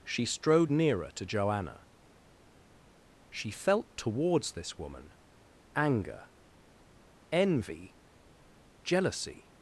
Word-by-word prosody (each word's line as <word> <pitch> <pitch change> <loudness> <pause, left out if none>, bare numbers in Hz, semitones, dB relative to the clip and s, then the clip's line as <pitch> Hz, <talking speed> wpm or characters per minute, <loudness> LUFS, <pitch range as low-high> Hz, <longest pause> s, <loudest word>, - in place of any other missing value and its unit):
She 120 - -2
strode 155 +6 +4
nearer 150 +1 +2
to 95 - -7
Joanna. 105 0 -2 1.5
She 110 - -6
felt 195 - +1
towards 150 +7 0
this - - -9
woman - - -13 0.6
anger, 135 - 0 1.1
envy, 130 - +1 0.9
jealousy. - - -1
140 Hz, 80 wpm, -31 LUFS, 105-160 Hz, 1.5 s, strode